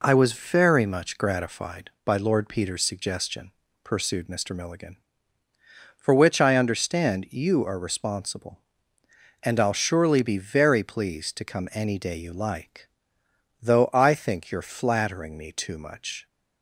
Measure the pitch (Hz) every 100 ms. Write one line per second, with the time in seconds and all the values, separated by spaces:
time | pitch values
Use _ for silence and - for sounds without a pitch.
0 | 135 131 127 - - 175 175 151 104 92
1 | 87 - 101 92 87 - 87 87 - _
2 | - 101 107 110 104 117 95 90 - 92
3 | 101 90 - - 95 _ _ _ - 101
4 | - 98 85 90 - 92 87 87 87 90
5 | _ _ _ _ _ _ _ - - _
6 | - 135 165 - 139 131 123 110 - 175
7 | 156 95 95 123 165 165 98 95 87 -
8 | 110 101 - - - - _ _ _ _
9 | _ _ _ _ - 113 104 101 - 165
10 | 170 139 120 98 95 143 151 120 98 -
11 | 98 78 - - - 98 90 110 107 98
12 | 90 82 85 87 107 82 - - - _
13 | _ _ _ _ _ _ 110 120 123 127
14 | 139 151 - 92 - 92 - - 123 113
15 | 107 92 80 78 78 - - 80 76 -
16 | - - _ _ _ _